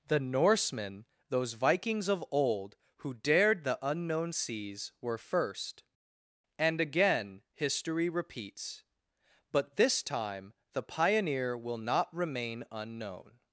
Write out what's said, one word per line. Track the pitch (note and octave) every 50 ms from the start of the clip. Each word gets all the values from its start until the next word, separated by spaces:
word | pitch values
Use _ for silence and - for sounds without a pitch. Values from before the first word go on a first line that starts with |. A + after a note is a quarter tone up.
| _
"The | - D#3 D3
Norsemen | C3+ B2+ B2+ C3 D#3 G3 A3 G#3+ - - - A#2 G#2 G2 G2 G2 A2 _ _ _ _ _
those | C3+ B2+ B2+ A#2+ A#2
Vikings | A2 B2+ C#3 F3 F#3 - A#3 A3 G#3+ F#3+ F#3+
of | G3+ F3 D#3+ _
old! | - C#3+ C#3+ B2+ G#2+ G2+ G2 G2+ - _ _ _ _
who | _ - C#3+ B2+
dared | A2+ - C#3+ D3+ F3 G3+ G#3+ G#3+ F3 D3
the | C3 B2 -
unknown | C3+ C#3 D3+ E3+ E3+ E3 D#3+ D#3+ E3 E3+
seas, | - - - - A#2 G#2+ G#2 G2+ G2+ G2+ - - _ _
were | - A#2+ A#2
first. | A2 - - - F3+ C#3 G2+ G2 - - - - - _ _ _ _ _ _ _ _ _ _ _ _ _ _ _ -
And | D#3 D#3+ D#3+ D#3+
again | E3 D3 C3 E3 G3 G3 D#3+ A#2+ G#2 G2+ G2 G2 _ _ _
history | - D3+ C#3 - - - E3 D#3+ E3 E3+ F3
repeats. | D#3+ F3 E3+ - - C3 G#2 F#2+ _ - - - - - _ _ _ _ _ _ _ _ _ _ _ _ _ _
But | - C#3+ C#3 - _
this | - A3+ C4+ - - -
time | - D3 A#2+ A2 G#2 G2 G2 G2 G2 _ _ _ _ _
the | C3+ A#2+
pioneer | - - - E3 F#3 G#3+ A3 G3+ D#3+ C#3 C3 B2+ B2 B2
will | A#2+ A#2 A#2+ A#2+
not | A2+ A2 A2+ C3 D#3+ F3 - -
remain | E3+ F3+ D#3+ C3+ B2 A#2+ A#2 A2+ A#2 A#2+ _
unknown. | A2+ A2 G#2+ A2+ A2+ A2+ A2 G2+ F#2 F2+ - - - _ _ _